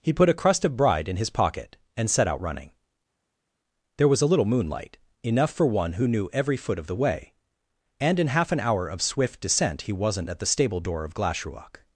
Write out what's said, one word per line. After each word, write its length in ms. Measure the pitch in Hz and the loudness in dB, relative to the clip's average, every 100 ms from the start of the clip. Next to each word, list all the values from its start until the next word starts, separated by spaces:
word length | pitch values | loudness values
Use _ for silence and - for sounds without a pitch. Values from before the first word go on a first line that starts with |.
He 120 | - | 0
put 160 | 156 180 | 4 4
a 40 | |
crust 320 | 170 185 185 | 6 2 2
of 100 | 170 | 0
bride 320 | 120 135 80 80 | 2 2 2 0
in 100 | 92 | -4
his 120 | 113 | -2
pocket, 480 | - 90 - - - _ | 0 0 0 -14 -20 _
and 140 | - 113 | -4 0
set 180 | - 98 | 2 2
out 140 | 71 | 0
running. 300 | 87 69 71 _ _ _ _ _ _ _ _ _ _ _ _ - | -4 -6 -12 _ _ _ _ _ _ _ _ _ _ _ _ 0
There 100 | 143 | 2
was 140 | 139 | 4
a 40 | |
little 200 | 147 180 | 4 4
moonlight, 520 | 104 123 80 62 - - _ _ | 4 2 0 -6 -10 -20 _ _
enough 280 | 120 120 151 | -2 2 0
for 160 | - 151 | 2 0
one 260 | 104 85 | 2 -2
who 140 | 87 123 | -2 0
knew 220 | 113 95 | 0 -2
every 240 | 135 139 135 | -2 -2 -2
foot 220 | - 90 | -2 -6
of 80 | 80 | -4
the 80 | |
way; 380 | 92 135 80 - _ _ _ _ _ _ _ | -2 -2 -2 -10 _ _ _ _ _ _ _
and 200 | 147 180 | 0 2
in 80 | 156 | 2
half 240 | 147 170 | 0 0
an 80 | 160 | 0
hour 280 | 110 104 87 | 0 0 -2
of 140 | 92 | -4
swift 380 | - - 127 - | -4 -2 -2 -2
descent, 440 | 98 - 139 73 | -4 0 0 -2
he 100 | - | -6
wasn't 360 | 95 107 98 82 | -2 -2 -2 -6
at 100 | 90 | -6
the 60 | |
stable 340 | 101 - 131 92 | -4 0 0 0
door 240 | 87 82 | -4 -4
of 100 | 78 | -6
Glashruach. 680 | 90 95 82 78 - - - _ | -4 -2 -2 -8 -12 -18 -20 _